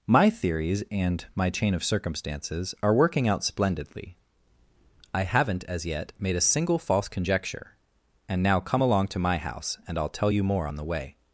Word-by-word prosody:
My 205 Hz, -, +8 dB
theories 90 Hz, -, -1 dB
and 90 Hz, -4 st, -1 dB
my 95 Hz, -1 st, +1 dB
chain 100 Hz, +2 st, 0 dB
of 85 Hz, -, -3 dB
circumstances 80 Hz, -2 st, -3 dB
are 105 Hz, +1 st, +4 dB
working 150 Hz, 0 st, +4 dB
out 100 Hz, -3 st, +1 dB
splendidly 95 Hz, 0 st, -3 dB, 1.0 s
I 95 Hz, -, +1 dB
haven't 90 Hz, 0 st, +1 dB
as 90 Hz, -2 st, -5 dB
yet 80 Hz, -1 st, -5 dB
made 95 Hz, -2 st, -1 dB
a -, -, -2 dB
single 165 Hz, -, +4 dB
false 100 Hz, -10 st, 0 dB
conjecture. 95 Hz, 0 st, -3 dB, 0.5 s
And 95 Hz, -1 st, -1 dB
now 95 Hz, -1 st, +4 dB
come 130 Hz, -, 0 dB
along 100 Hz, -7 st, +3 dB
to 100 Hz, -2 st, -5 dB
my 90 Hz, -1 st, +1 dB
house, -, -, -5 dB
and 85 Hz, -, -5 dB
I'll 75 Hz, 0 st, -1 dB
tell 105 Hz, -, 0 dB
you 105 Hz, -1 st, +2 dB
more 95 Hz, -4 st, 0 dB
on 75 Hz, 0 st, -7 dB
the 75 Hz, -, -8 dB
way." 80 Hz, -4 st, -5 dB
95 Hz, 185 wpm, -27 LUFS, 85-105 Hz, 1.0 s, My